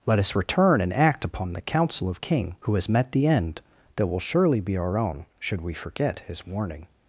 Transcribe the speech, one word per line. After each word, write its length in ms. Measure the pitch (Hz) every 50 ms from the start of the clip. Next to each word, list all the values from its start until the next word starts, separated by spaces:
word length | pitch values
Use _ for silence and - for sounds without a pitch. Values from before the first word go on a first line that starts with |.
| _
Let 140 | - 113 101
us 160 | 98 - -
return 460 | 101 92 - - - 190 190 160 110
and 120 | 90 90 92
act 320 | 123 151 160 - - -
upon 280 | 87 - - 95 90 87
the 80 | 90
counsel 480 | - - - 156 170 - - - - 92
of 120 | 90 -
king 340 | - - 123 117 104 85 87 _
who 140 | - - 104
has 140 | 95 - -
met 220 | 110 120 127 -
the 160 | - 135 139
end 340 | 156 160 123 85 82 78 - _ _ _ _ _ _ _
that 120 | - 107
will 120 | 87 87 87
surely 400 | - - - 175 190 170 139 110
be 180 | 90 101 95
our 200 | 92 87 90 92
own 280 | 110 113 92 73 71 - _ _ _
should 220 | - - 107 85
we 120 | 82 90 80
forget 460 | - - 80 _ - 147 131 - - -
his 180 | - 90 - -
warning." 420 | 87 92 104 107 90 78 78 82 _ _ _ _